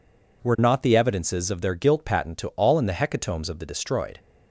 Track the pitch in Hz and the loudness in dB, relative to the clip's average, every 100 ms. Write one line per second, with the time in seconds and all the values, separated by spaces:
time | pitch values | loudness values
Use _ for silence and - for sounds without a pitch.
0 | _ _ _ _ 120 117 120 135 127 113 | _ _ _ _ -2 2 4 4 4 4
1 | 120 98 82 90 90 90 95 87 139 151 | 4 0 -4 -4 -4 -2 -4 2 2 2
2 | - 90 82 82 - - 107 160 104 85 | 0 -2 -2 -8 -10 2 4 4 0 -2
3 | 151 - - 82 82 80 - 85 - 123 | -4 -4 -6 -6 -6 -8 -10 -10 -4 -4
4 | 55 - _ _ _ | -4 -12 _ _ _